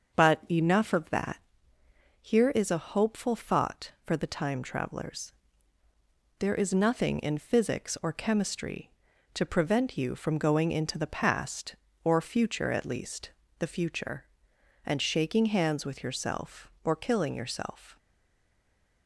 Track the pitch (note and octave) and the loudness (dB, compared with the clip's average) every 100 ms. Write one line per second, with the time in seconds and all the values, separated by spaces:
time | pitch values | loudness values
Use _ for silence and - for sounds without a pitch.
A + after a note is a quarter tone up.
0 | _ - D#3+ D#3 - E3 E3 F#3+ A3 F3+ | _ 6 6 6 2 2 4 4 4 0
1 | D#3+ - - - _ _ _ _ _ _ | 0 -4 -4 -10 _ _ _ _ _ _
2 | _ _ - A3 B3 A3+ G3 E3 - G3+ | _ _ 0 4 4 2 0 -2 0 2
3 | A3 - B3+ A3+ - E3+ - - - _ | 2 0 -4 -4 0 2 2 -6 -18 _
4 | - D#3 D#3+ - C#3+ C3+ B2+ - - - | -4 -2 -2 -4 -4 -4 -6 -6 -6 -6
5 | - - - _ _ _ _ _ _ _ | -10 -12 -14 _ _ _ _ _ _ _
6 | _ _ _ _ F#3+ - F#3+ F#3+ G#3+ B3 | _ _ _ _ -2 0 0 2 2 2
7 | D3+ C#3+ - D3+ - A#3+ G3+ - - - | -2 0 -2 -4 2 2 2 -4 -6 -6
8 | E3 - - G#3+ F#3+ - - - - _ | -6 -4 -2 0 0 -4 -8 -10 -14 _
9 | _ _ _ - F3 - D#3+ A3 C4 - | _ _ _ -6 0 2 4 2 2 -2
10 | B2+ B2+ - D3+ D3+ D3+ E3 D#3 D#3 D#3 | -4 -2 -2 2 4 4 2 0 -2 -4
11 | D3+ - G3+ - C3+ - - - _ _ | -6 0 0 0 -4 -10 -12 -18 _ _
12 | E3 E3 - A#3 A3 - B2+ B2 - A#2+ | 2 2 2 0 0 0 -2 -2 -4 -8
13 | - - - _ _ _ E3+ - E3+ - | -8 -12 -14 _ _ _ -6 -2 -4 -4
14 | - B2+ _ _ _ _ _ _ - C#3+ | -8 -10 _ _ _ _ _ _ -4 -2
15 | - E3 D#3+ A3 A3 G#3 D#3+ D3 C#3+ C3+ | 0 0 2 2 4 2 2 0 -4 -6
16 | C3 - - - - - - _ D#3+ D#3+ | -8 -6 -4 -4 -8 -14 -20 _ -4 -2
17 | - A3+ D3 B2 B2 - - - - - | 0 0 0 -4 -6 -6 -8 -10 -20 -20
18 | _ _ _ _ _ _ _ _ _ _ | _ _ _ _ _ _ _ _ _ _